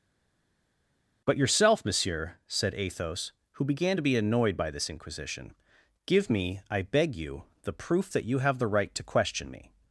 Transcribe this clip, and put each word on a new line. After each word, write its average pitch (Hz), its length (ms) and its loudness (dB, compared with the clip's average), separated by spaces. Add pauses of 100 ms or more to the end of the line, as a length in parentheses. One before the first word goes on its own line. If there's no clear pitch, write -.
(1300)
"But 143 120 2
yourself, 208 480 6
monsieur," 85 500 -2 (100)
said - 280 -2
Athos, 90 580 -4 (200)
who - 120 -6
began 156 320 0
to 170 60 -2
be 139 140 2
annoyed 110 400 2
by 80 160 -2
this 73 180 -6
inquisition, 73 640 -12 (520)
"give 196 240 2
me, 95 380 0
I 101 140 0
beg 143 320 0
you, 71 300 -8 (180)
the 98 100 -6
proof 180 400 -2
that - 120 -2
you 127 160 0
have 135 180 0
the 123 80 0
right 101 300 0
to - 80 -8
question - 480 -2
me." - 200 -18 (180)